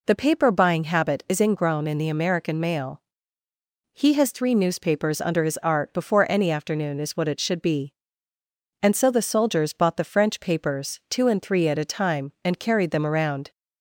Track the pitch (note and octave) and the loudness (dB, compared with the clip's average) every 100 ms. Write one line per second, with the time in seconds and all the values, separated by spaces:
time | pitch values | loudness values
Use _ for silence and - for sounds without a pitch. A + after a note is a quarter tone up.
0 | - - C#4 D#4+ C4+ F#3 F3+ E3 D#3 E3+ | 0 2 2 4 2 4 2 2 0 0
1 | D#3+ C#3 - F#3 G#3+ G3 E3 D3+ D3+ D3+ | 0 -2 -4 0 0 2 0 0 -2 -2
2 | D#3 D#3 E3+ F3 - D#3+ E3 D#3+ C3 C#3+ | -2 -2 0 -2 -2 -4 -2 -4 -6 -12
3 | _ _ _ _ _ _ _ _ _ - | _ _ _ _ _ _ _ _ _ 0
4 | C#4+ C#4+ C4+ - B3 A#3 F3+ - F3 D3+ | 2 4 0 0 0 2 2 0 -2 0
5 | D#3 D3+ E3+ E3+ D#3 - E3 D#3 C#3 F3+ | -2 -2 -2 0 -2 -2 -2 0 -2 -6
6 | - G#3 - G3+ F3+ D3+ - D3+ D3 C#3+ | 0 2 2 0 0 -2 -4 -4 -4 -6
7 | D3 - D#3 C#3+ - E3+ F3 D3 C#3 _ | -6 -4 -4 -4 -4 -2 -2 -2 -4 _
8 | _ _ _ _ _ _ _ _ G3+ G3+ | _ _ _ _ _ _ _ _ 0 2
9 | C4 A#3+ - A3 A3+ E3 D#3 - E3+ - | 2 2 0 0 2 0 -2 0 0 0
10 | D#3+ G3+ G#3+ - - D#3+ D3+ C#3 C#3+ - | -2 0 0 -2 -4 -2 -2 -6 -8 -12
11 | _ - B3 G3+ - F#3+ D#3+ D3 D#3 - | _ 0 2 0 0 0 2 0 -4 -2
12 | F#3+ D3+ C#3 _ F3+ F3+ A3+ A3 F3 D3+ | -2 -2 -6 _ -4 -4 0 0 0 0
13 | D3+ D#3 D#3 C#3 C#3+ _ _ _ | 0 0 -2 -4 -10 _ _ _